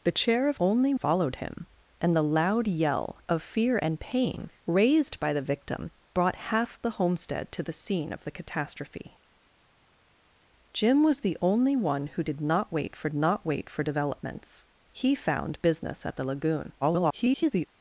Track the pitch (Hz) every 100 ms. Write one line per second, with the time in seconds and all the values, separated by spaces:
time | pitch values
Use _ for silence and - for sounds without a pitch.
0 | 180 - - 233 285 277 185 233 269 269
1 | 143 180 147 131 - - - - _ _
2 | 170 160 151 156 175 220 220 160 156 127
3 | - - - 165 - - 240 240 165 160
4 | - 254 247 - - _ - 175 233 311
5 | - - 151 147 143 143 - - 165 _
6 | _ 185 180 - - 220 240 - 233 -
7 | 175 180 - 151 180 - - - - 190
8 | 143 - - - - 160 143 - 139 -
9 | - _ _ _ _ _ _ _ _ _
10 | _ _ _ _ _ _ _ - 214 277
11 | 311 269 196 - 180 214 262 277 180 143
12 | 147 - 160 143 151 170 214 160 - -
13 | 151 147 156 202 165 143 - - 151 147
14 | 143 - 135 - - - - _ _ -
15 | 254 277 - 143 71 151 165 156 - -
16 | - - 131 139 156 156 - - 143 170
17 | 170 - 240 269 320 185 - _